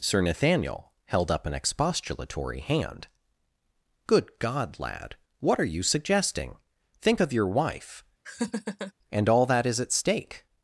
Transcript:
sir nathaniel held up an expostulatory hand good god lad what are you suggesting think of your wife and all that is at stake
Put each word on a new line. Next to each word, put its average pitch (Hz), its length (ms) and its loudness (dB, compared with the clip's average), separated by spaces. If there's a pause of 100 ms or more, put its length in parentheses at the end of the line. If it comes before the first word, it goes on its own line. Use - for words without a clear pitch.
sir - 160 2
nathaniel 95 720 0 (140)
held 90 240 2
up 80 160 0
an 73 80 -2
expostulatory 69 1040 -4
hand - 460 -4 (1000)
good 214 320 4
god 117 400 -4
lad 50 360 -8 (260)
what - 180 2
are 165 60 2
you 87 180 -2
suggesting 185 760 0 (440)
think 220 200 2
of 151 140 2
your 107 140 4
wife 107 580 -2 (1080)
and 104 160 2
all 120 180 6
that 123 200 2
is 120 160 -2
at - 100 -4
stake - 540 -4 (180)